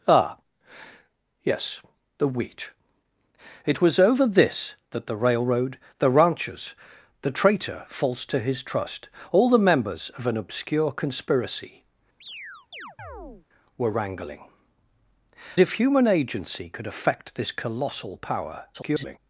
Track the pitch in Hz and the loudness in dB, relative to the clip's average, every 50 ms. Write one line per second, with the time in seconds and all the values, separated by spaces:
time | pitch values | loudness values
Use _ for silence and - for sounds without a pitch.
0 | _ - 160 127 87 - - _ _ _ _ _ _ _ - - - - - - | _ 6 6 6 6 2 -6 _ _ _ _ _ _ _ -20 -20 -20 -20 -20 -20
1 | _ _ _ _ _ _ _ _ _ 127 110 - - - - - - _ _ _ | _ _ _ _ _ _ _ _ _ -2 -2 -2 -4 -10 -10 -12 -18 _ _ _
2 | _ _ _ _ 147 139 127 123 104 - - - - - _ _ _ _ _ _ | _ _ _ _ -2 -2 0 -4 -6 -6 -8 -16 -16 -16 _ _ _ _ _ _
3 | _ _ _ _ _ _ _ _ - - - - _ - 143 - 175 170 - - | _ _ _ _ _ _ _ _ -20 -20 -20 -6 _ -2 0 2 2 4 6 6
4 | 185 214 262 240 269 233 185 196 143 - - - - - - _ _ _ - 117 | 6 6 6 4 2 4 6 6 6 6 4 -6 -8 -10 -12 _ _ _ -8 -8
5 | - - 113 104 117 123 120 117 123 123 123 120 127 135 127 - _ - _ _ | -6 -6 -4 2 2 2 2 2 2 2 2 2 0 -2 -4 -12 _ -20 _ _
6 | 151 131 127 147 165 175 151 - - - - - - - - _ - - - - | 2 4 6 6 6 6 4 -2 -6 -10 -10 -12 -14 -16 -16 _ -20 -20 -20 -20
7 | _ _ _ _ - 139 131 - - 196 214 185 - - 85 80 - - - - | _ _ _ _ -6 -4 -2 4 4 4 4 4 -4 -8 -10 -10 -14 -16 -6 -4
8 | 147 131 123 - - - - 131 107 131 131 127 - - - 123 - - - - | -2 -2 -2 -4 -6 -4 -2 -2 0 -2 -4 -4 -6 -4 -2 -2 -2 -2 -10 -14
9 | - - _ - - - - 185 240 247 247 226 202 185 170 135 107 101 85 80 | -16 -20 _ -20 -8 2 4 4 6 6 6 6 6 6 4 4 2 -2 -4 -6
10 | - - - - 117 123 110 110 98 - - - - - 151 151 156 147 131 - | -10 -14 -12 -4 -2 -2 -2 -2 -4 -6 -12 -12 -6 -2 -2 0 0 -2 -2 -4
11 | - 143 127 - - - 147 127 113 - - - - - - - _ _ _ _ | -6 -4 -4 -8 -2 0 0 0 0 -2 -8 -10 -12 -14 -18 -20 _ _ _ _
12 | _ _ _ _ - - 1077 - - 1077 1077 - 1047 988 - - - 932 - - | _ _ _ _ -20 -18 -18 -16 -18 -18 -20 -20 _ _ -18 -18 -18 -18 -16 -18
13 | 784 640 523 440 349 285 226 185 165 _ _ _ _ _ _ - 123 110 104 113 | -16 -16 -14 -14 -14 -16 -18 -20 _ _ _ _ _ _ _ -4 -4 -2 -2 -2
14 | 104 98 95 85 90 73 73 - - - _ _ _ _ _ _ _ _ _ _ | -4 -4 -8 -10 -10 -12 -12 -16 -20 -20 _ _ _ _ _ _ _ _ _ _
15 | _ _ _ _ _ _ _ - - - - 180 180 - - - 233 269 277 269 | _ _ _ _ _ _ _ -20 -20 -4 2 2 2 2 4 0 0 2 4 4
16 | 247 226 196 165 135 120 - 104 85 - - - 92 85 - - 107 104 - - | 4 4 4 2 0 -2 -4 -8 -8 -8 -10 -10 -10 -12 -12 -12 -12 -12 -12 -2
17 | - 151 135 - - - _ - 113 - - - - 120 110 120 143 135 - - | -2 -2 -2 -2 -12 -14 _ -8 -8 -6 -6 -6 -6 -6 -4 -4 -6 -6 -6 -8
18 | - 104 90 - - - 131 101 82 76 78 - - _ _ - - - 147 135 | -10 -10 -12 -12 -8 -6 -6 -6 -4 -8 -10 -14 -16 _ _ -14 -4 -4 -4 -4
19 | 139 139 - _ _ | -4 -8 -16 _ _